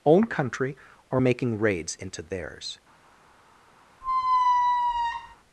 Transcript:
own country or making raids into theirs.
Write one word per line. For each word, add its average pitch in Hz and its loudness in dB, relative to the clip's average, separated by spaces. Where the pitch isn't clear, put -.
own 175 6
country 135 -6
or 131 0
making 123 2
raids 95 0
into - -14
theirs. - -10